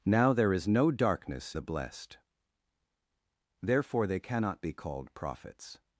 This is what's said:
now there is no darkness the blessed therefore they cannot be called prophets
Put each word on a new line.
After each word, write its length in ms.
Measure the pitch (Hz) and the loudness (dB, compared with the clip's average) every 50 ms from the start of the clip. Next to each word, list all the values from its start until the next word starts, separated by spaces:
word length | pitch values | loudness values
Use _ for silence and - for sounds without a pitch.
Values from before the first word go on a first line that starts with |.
| _ | _
now 280 | 98 104 113 120 135 127 | 4 4 6 6 4 4
there 180 | 117 113 101 | 4 4 4
is 160 | 95 90 82 | 4 2 2
no 220 | 101 104 117 139 165 | 2 4 4 4 2
darkness 640 | 143 - 127 107 87 - - - 69 64 - - - | 2 2 2 2 2 0 -4 -10 -10 -10 -10 -8 -10
the 80 | 80 | -8
blessed 560 | - - 80 76 67 60 - - - _ - _ _ _ _ _ _ _ _ _ _ _ _ _ _ _ _ _ _ _ _ _ _ _ _ _ _ _ _ _ | -6 -4 -6 -6 -6 -8 -10 -16 -18 _ -20 _ _ _ _ _ _ _ _ _ _ _ _ _ _ _ _ _ _ _ _ _ _ _ _ _ _ _ _ _
therefore 440 | - 95 123 139 139 - - 120 107 | 0 2 2 2 0 0 0 0 0
they 140 | 92 95 92 | 0 0 -4
cannot 400 | - - 123 117 110 101 90 _ | -4 -4 -4 -2 -2 -2 -4 _
be 120 | - 82 | -6 -8
called 420 | - - - 80 71 67 67 64 _ | -6 -6 -10 -8 -8 -8 -10 -14 _
prophets 640 | - 80 71 64 - - - - _ - - - - _ _ _ | -8 -8 -8 -8 -10 -14 -20 -18 _ -20 -20 -20 -20 _ _ _